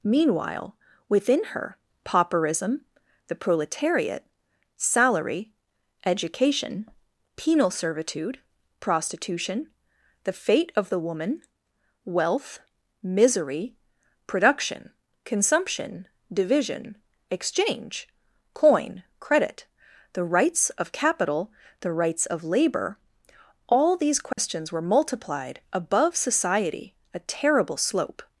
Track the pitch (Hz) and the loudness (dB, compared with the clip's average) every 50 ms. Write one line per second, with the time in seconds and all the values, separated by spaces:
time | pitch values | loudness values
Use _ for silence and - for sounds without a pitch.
0 | - 208 226 294 330 294 185 156 - - - - - - _ _ _ _ _ _ | 2 2 4 4 4 4 2 0 -2 -4 -6 -8 -10 -10 _ _ _ _ _ _
1 | _ _ 208 202 - - - - 440 - - - - - - _ _ _ _ _ | _ _ 0 2 4 4 2 2 0 -4 -6 -8 -8 -8 -12 _ _ _ _ _
2 | _ - - 180 175 - - 170 160 151 160 - 185 196 262 302 _ _ _ _ | _ 0 2 2 2 4 0 0 0 0 -2 -2 -2 -2 -4 -4 _ _ _ _
3 | _ _ _ _ _ - 170 - - 208 170 160 151 - - - 294 320 349 240 | _ _ _ _ _ -10 -10 -4 0 0 2 0 0 -4 -4 -4 -2 0 0 0
4 | 151 - - - _ _ _ _ _ _ _ _ _ _ _ _ - - - 240 | 0 -2 -6 -8 _ _ _ _ _ _ _ _ _ _ _ _ -2 0 4 4
5 | 240 262 220 160 - - 127 175 220 _ _ _ _ _ _ _ _ _ _ _ | 4 4 4 0 -2 -2 -6 -6 -8 _ _ _ _ _ _ _ _ _ _ _
6 | - 190 180 202 - 165 - - 254 285 277 - - - - 185 220 - - _ | -2 -2 0 0 -2 -8 0 2 2 2 2 0 -4 -6 -8 -8 -10 -12 -18 _
7 | _ _ _ _ _ _ _ - - 320 330 311 240 180 180 - - 165 156 156 | _ _ _ _ _ _ _ -4 0 2 4 4 4 2 0 -2 -4 -4 -4 -4
8 | 160 - - 165 156 220 269 _ _ _ _ _ _ _ _ _ - 208 170 160 | -8 -8 -8 -6 -6 -6 -8 _ _ _ _ _ _ _ _ _ -2 0 0 0
9 | - - - - - - 170 170 - - 185 240 320 - _ _ _ _ _ _ | 0 -4 -8 -8 -6 -6 -6 -6 -4 -4 -6 -6 -8 -10 _ _ _ _ _ _
10 | _ _ _ _ _ 196 185 - - - 208 294 349 339 _ 220 196 - 190 180 | _ _ _ _ _ -6 -6 -2 2 4 4 4 2 0 _ -2 -2 0 -4 -4
11 | 160 170 165 156 160 196 294 339 _ _ _ _ _ _ _ _ _ _ _ _ | -2 -4 -6 -4 -4 -4 -4 -6 _ _ _ _ _ _ _ _ _ _ _ _
12 | _ - 175 175 160 170 196 277 - - - - _ _ _ _ _ _ _ _ | _ -4 -2 0 2 2 0 -2 -4 -10 -18 -20 _ _ _ _ _ _ _ _
13 | - 185 185 196 226 262 - 202 156 135 135 156 196 262 _ _ _ _ _ _ | -8 -4 4 4 4 4 4 0 -4 -4 -6 -6 -6 -8 _ _ _ _ _ _
14 | _ _ _ _ _ - - 185 185 247 285 - - - - - - - _ _ | _ _ _ _ _ -6 0 4 6 4 4 4 -4 -8 -8 -10 -14 -20 _ _
15 | _ _ _ _ _ - 233 202 202 - 302 339 381 - - - - - - 175 | _ _ _ _ _ -4 -2 0 2 4 2 2 2 -2 -6 -6 -6 -8 -10 -14
16 | 190 _ _ _ _ _ 175 196 185 180 269 302 240 175 139 - - - 208 _ | -16 _ _ _ _ _ -2 -2 2 2 2 2 2 -2 -6 -8 -10 -14 -18 _
17 | _ _ _ _ _ _ 190 185 - - - - 403 339 - - - - - - | _ _ _ _ _ _ -8 -6 -6 -4 -2 0 0 0 -2 -6 -8 -12 -12 -12
18 | - _ _ _ _ _ _ _ _ _ _ - - - 233 160 - - - 185 | -14 _ _ _ _ _ _ _ _ _ _ 4 6 6 6 6 2 -4 -12 -16
19 | - _ _ _ - - 294 302 - - - - - _ _ _ _ - - - | -18 _ _ _ -2 2 2 2 2 0 -4 -14 -20 _ _ _ _ -20 -20 -20
20 | _ _ - 185 175 170 170 175 247 349 - - - - - - 175 - - - | _ _ -6 -4 -2 2 2 4 4 4 2 0 -2 -2 -2 -6 -6 -6 -4 0
21 | 277 311 330 - 185 147 147 151 196 - _ _ - - _ _ - 180 165 165 | 0 0 2 2 -2 0 0 -2 -4 -6 _ _ -20 -20 _ _ -6 -4 -2 0
22 | 170 165 165 - - - - 160 170 160 175 247 320 302 - - 98 87 208 _ | 0 0 0 -2 -4 -4 -4 -6 -4 0 2 2 2 2 0 -2 -4 -6 -8 _
23 | _ _ _ _ _ _ _ - - _ _ _ _ - 233 254 294 339 370 349 | _ _ _ _ _ _ _ -20 -20 _ _ _ _ 2 2 4 4 2 2 2
24 | 302 294 285 - - - - - - - - 165 160 156 170 165 165 175 208 269 | 0 0 0 0 -2 -4 -4 -4 -4 -4 -4 -8 -6 -6 -6 -4 0 4 4 4
25 | 311 - 262 220 - - 151 143 131 127 - - _ _ - 180 170 - 196 214 | 4 2 -4 -8 -6 -6 -6 -6 -6 -10 -12 -16 _ _ -6 -6 -2 0 2 2
26 | 294 349 339 - - 262 - - - 175 185 214 202 160 - - - 190 _ _ | 2 2 0 -2 -2 0 0 0 0 0 0 0 0 -2 -4 -6 -12 -16 _ _
27 | _ _ - 180 _ - - - - 294 302 254 165 - 160 - - - - 185 | _ _ -14 -12 _ -10 -8 0 2 4 4 4 2 0 -2 -4 -4 -2 0 -2
28 | - - - - - _ _ _ | -2 -4 -8 -18 -20 _ _ _